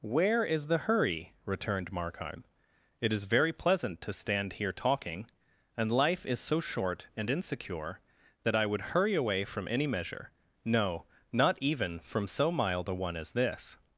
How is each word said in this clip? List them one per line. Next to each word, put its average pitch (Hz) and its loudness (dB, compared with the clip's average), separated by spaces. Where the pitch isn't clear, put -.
"Where 185 2
is 156 -2
the 165 4
hurry?" 131 0
returned 95 -2
Markheim. 85 -4
"It 110 4
is 101 0
very 143 4
pleasant 156 0
to 101 -6
stand 101 -2
here 101 -4
talking; 110 -2
and 110 0
life 147 2
is 123 0
so 160 2
short 95 -2
and 107 -2
insecure 98 -4
that 110 2
I 110 4
would 101 0
hurry 196 2
away 101 2
from 95 -4
any 135 0
measure - -4
no, 107 2
not 135 4
even 120 0
from 101 -2
so 151 0
mild 95 0
a 92 0
one 90 -2
as 82 -8
this. 117 -2